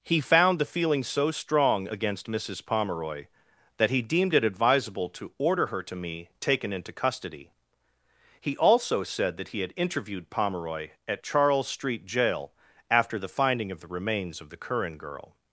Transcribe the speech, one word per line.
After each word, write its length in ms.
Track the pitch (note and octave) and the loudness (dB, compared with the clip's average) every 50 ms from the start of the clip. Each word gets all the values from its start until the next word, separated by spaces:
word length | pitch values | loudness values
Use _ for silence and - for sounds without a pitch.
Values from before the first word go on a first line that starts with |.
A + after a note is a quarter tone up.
| _ | _
He 160 | - E3+ D#3+ | 2 0 0
found 380 | C#3 - D#3+ E3 F3+ F#3 F#3 | 4 6 6 8 8 6 4
the 80 | D3+ D3 | 2 -2
feeling 380 | - - F3 E3 D#3+ D3 C#3 B2 | -2 -2 -2 0 2 2 0 0
so 260 | - - C#3+ C#3+ D#3 | -2 -2 0 0 0
strong 580 | D#3 - - - D#3 D3 C#3+ C3 A2+ G2 F#2+ F#2+ | -2 -4 -4 0 2 4 4 4 2 2 -2 -6
against 400 | G#2+ G2 A2 G#2 G2+ F#2+ - - | -4 -2 -2 -2 -2 -4 -6 -6
Missus 320 | A2 G#2+ - - G2 - | -4 -4 -4 -6 -10 -10
Pomeroy 640 | - - A2 A2 G#2+ G2 F2 E2 D#2+ D#2 D2+ D2 C#2 _ _ _ _ _ _ _ _ _ _ | -4 -2 0 0 0 0 -2 -4 -4 -6 -6 -8 -10 _ _ _ _ _ _ _ _ _ _
that 140 | - A2+ G#2+ | 2 2 2
he 100 | C3 B2+ | 2 -2
deemed 320 | A2+ A2 D3+ F3 F#3+ F#3 D#3+ | -2 0 0 2 2 4 2
it 120 | C#3 A2+ | 2 2
advisable 640 | G#2+ F#2+ G2 A#2 B2 C3+ C#3 A2 A2 F#2+ G2+ F2+ F2 | 2 0 2 4 4 4 4 2 -4 -6 -6 -6 -6
to 240 | - - G#2+ - _ | -6 -12 -12 -12 _
order 300 | _ C3+ E3 F#3 F3 D3+ | _ -2 0 0 0 -2
her 160 | - A2+ F#2+ F2+ | -2 -4 -8 -8
to 120 | - F#2+ | -8 -8
me 340 | F2+ F2+ E2+ E2 E2 E2+ _ _ _ | -6 -6 -6 -8 -8 -12 _ _ _
taken 320 | - D3 C3+ - - G#2 | 0 0 0 0 0 -6
into 220 | G2 F#2 F2 - - | -6 -6 -8 -10 -8
custody. 580 | - - C3 - - - F2 D2+ C#2+ C#2+ _ _ _ _ _ _ _ _ _ _ _ _ _ _ _ _ _ _ _ | -2 -2 -2 -2 -2 -10 -10 -12 -12 -16 _ _ _ _ _ _ _ _ _ _ _ _ _ _ _ _ _ _ _
He 160 | - C#3 C#3 | -6 -6 0
also 460 | - D#3+ F#3 A3+ B3 - - C3 G2+ F#2 | 4 6 6 6 6 4 0 -2 -2 -2
said 320 | - - - G#2 F#2 E2+ | -4 -2 0 0 -2 -2
that 120 | F2 F#2+ - | -4 -10 -6
he 100 | - G#2 | -4 -4
had 140 | F#2 F2+ - | -4 -4 -2
interviewed 540 | - F3 F3 - C3 G#2+ G#2 G2+ F#2 E2+ _ | -4 -4 -2 -2 -6 -6 -6 -8 -8 -8 _
Pomeroy 600 | - - G#2+ G2+ F#2+ F2 E2+ E2 D#2+ D#2 D#2 D2+ - _ _ | -2 0 0 0 0 -4 -4 -4 -6 -6 -8 -10 -14 _ _
at 160 | - G#2 - - | -6 -6 -6 -6
Charles 440 | - - D3 C#3+ C#3+ C#3+ C3+ B2+ | -2 2 4 4 4 4 2 0
Street 380 | - - - - C3+ A#2+ G#2+ F2 | -4 -8 -6 -4 -4 -4 -4 -6
jail 480 | F#2 G2 B2 B2 A2 F2 D2+ C#2+ - _ _ _ _ _ - _ _ | -4 0 2 2 4 2 0 -6 -10 _ _ _ _ _ -20 _ _
after 300 | A#2 A#2+ A#2 - - G#2 | 4 4 4 4 -2 -4
the 100 | F#2+ F#2 | -4 -4
finding 420 | - - C3+ C3 B2+ A#2+ A2 F#2+ | 0 2 2 2 2 0 -2 -6
of 100 | F#2 E2 | -6 -10
the 60 | - | -10
remains 520 | D#2+ F2 F2+ F#2 A2 A2 G#2 F#2 F2 D#2+ - | -8 -6 -4 -2 0 -2 -2 -2 -6 -10 -12
of 100 | E2 D2+ | -14 -14
the 80 | D#2 | -14
Curran 400 | - - - B2+ A#2+ G2+ E2+ D#2 | -14 -8 -4 -4 -2 -2 -4 -6
girl. 380 | D2+ D#2 D2 C#2+ C#2 - - _ _ _ _ | -10 -12 -12 -12 -12 -14 -18 _ _ _ _